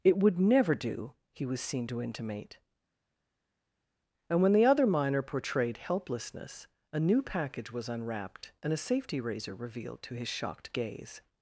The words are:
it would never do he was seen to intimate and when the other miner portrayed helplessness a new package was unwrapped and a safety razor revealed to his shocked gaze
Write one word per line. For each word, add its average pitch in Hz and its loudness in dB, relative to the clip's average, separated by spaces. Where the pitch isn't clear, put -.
it 185 8
would 190 4
never 196 4
do - -6
he - -6
was 127 -4
seen 123 -4
to 120 -4
intimate 110 -6
and 170 4
when 190 6
the 214 8
other 269 6
miner 139 2
portrayed 123 -2
helplessness - -6
a 156 -4
new 202 4
package 139 -6
was 117 -6
unwrapped 113 -6
and 156 0
a 156 0
safety 247 -2
razor 107 -6
revealed 117 -10
to 123 -10
his 120 -6
shocked - -8
gaze - -6